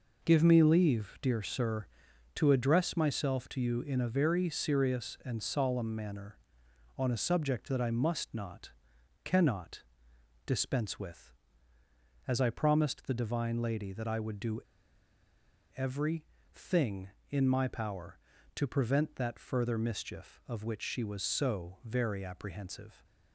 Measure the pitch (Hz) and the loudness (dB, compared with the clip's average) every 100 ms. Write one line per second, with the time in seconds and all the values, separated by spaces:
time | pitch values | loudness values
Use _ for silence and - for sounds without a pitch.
0 | _ _ - 160 170 165 156 165 175 117 | _ _ 4 6 8 8 8 6 4 2
1 | 104 - 131 117 98 - 117 110 - - | -2 -4 -2 0 -4 -4 -2 -2 -6 -20
2 | - - _ - 147 135 131 170 - - | -20 -20 _ 2 4 4 4 2 2 2
3 | 156 - 143 131 - - 120 120 147 127 | 2 2 -2 -2 -4 -4 -2 -2 -2 -2
4 | 120 123 151 175 180 - - 139 135 123 | 0 2 2 2 0 -2 0 2 2 0
5 | - - 127 113 - - 131 123 113 110 | -6 -12 -6 -6 -4 0 0 0 -2 -4
6 | 107 101 98 - _ _ _ _ - - | -4 -8 -10 -16 _ _ _ _ -18 -4
7 | 131 120 - 175 139 123 - 131 120 113 | -2 0 0 0 0 -2 -2 -2 0 0
8 | 151 170 - 123 95 90 - _ _ _ | 0 -2 -6 -8 -8 -12 -18 _ _ _
9 | _ _ - 185 170 98 85 - _ _ | _ _ 0 4 4 2 -6 -16 _ _
10 | - - _ _ - 127 - 131 107 - | -20 -20 _ _ -4 -2 0 -2 -2 -6
11 | 92 - - - _ _ _ _ _ _ | -10 -10 -20 -20 _ _ _ _ _ _
12 | _ _ - 123 123 - 151 151 151 - | _ _ -4 0 0 2 2 4 2 -4
13 | - 120 110 117 117 117 117 110 101 95 | -4 -2 -2 -2 -2 -2 -2 -2 -4 -6
14 | 110 113 110 104 117 110 - _ _ _ | -4 -4 -4 -4 -4 -4 -8 _ _ _
15 | _ _ _ _ _ _ _ - 131 135 | _ _ _ _ _ _ _ -6 -6 -2
16 | 151 165 _ _ _ - - 175 123 98 | -2 -2 _ _ _ -20 0 2 2 -2
17 | 92 _ _ 143 131 131 131 - 110 95 | -8 _ _ 0 2 2 0 -2 -6 -6
18 | 85 - _ - - - 139 143 113 139 | -10 -16 _ -20 -18 -6 -2 0 2 2
19 | 156 - 120 - - 127 120 117 113 110 | 0 -4 -6 -6 -4 -2 0 0 -2 -4
20 | - 87 - - - 117 107 110 - - | -8 -12 -14 -20 -8 -6 -4 -6 -6 -4
21 | 107 101 - - 135 101 87 90 113 123 | -4 -4 -4 -2 0 0 -6 -12 -6 -2
22 | 117 101 92 92 101 90 95 - 101 - | -2 -2 -6 -8 -8 -8 -10 -12 -16 -20
23 | _ _ _ | _ _ _